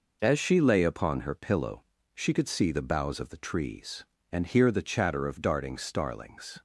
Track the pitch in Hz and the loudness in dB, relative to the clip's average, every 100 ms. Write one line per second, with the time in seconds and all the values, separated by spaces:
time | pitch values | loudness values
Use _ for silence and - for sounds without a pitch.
0 | _ _ 110 147 - 185 139 101 85 - | _ _ 2 2 4 4 6 6 4 2
1 | 85 67 64 69 - 95 60 50 _ _ | -2 0 -4 -8 0 0 0 -8 _ _
2 | _ - - 160 143 - 92 73 65 78 | _ -6 -2 0 -2 0 0 0 -2 -2
3 | 71 - 64 76 - 87 67 50 - - | -2 -6 -10 -10 -6 -4 -4 -8 -14 -16
4 | - _ _ 87 87 123 127 101 - - | -18 _ _ -4 2 4 4 2 -2 0
5 | 92 69 71 69 92 76 65 64 - - | 0 0 -4 -2 0 0 -4 -8 -6 -4
6 | 71 55 57 - - - | -4 -6 -14 -18 -18 -16